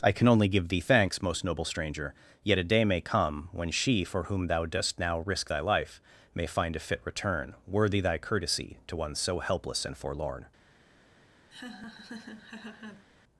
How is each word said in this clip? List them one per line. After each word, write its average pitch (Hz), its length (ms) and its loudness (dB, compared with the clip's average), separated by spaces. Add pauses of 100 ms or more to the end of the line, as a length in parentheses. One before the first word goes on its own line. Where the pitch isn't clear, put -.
I 104 80 6
can 117 160 6
only 110 200 8
give 95 220 2
thee 90 120 2
thanks, 104 400 4
most 87 220 -2
noble 82 220 -2
stranger; 76 500 -4 (280)
yet 101 140 4
a 92 60 2
day 110 200 4
may 95 180 4
come 80 500 0
when 85 180 -4
she 101 340 2
for 87 200 -2
whom 92 240 -2
thou 82 180 0
dost - 340 -4
now 85 200 0
risk 87 320 -4
thy 76 100 -2
life 82 420 0 (320)
may 85 140 -4
find 85 300 -2
a 78 40 -4
fit - 220 -4
return, 85 520 -4 (120)
worthy 101 320 2
thy 87 180 0
courtesy - 680 -4
to 87 100 -8
one 78 220 -6
so 90 240 -2
helpless - 460 -4
and - 120 -8
forlorn. 69 500 -6 (3000)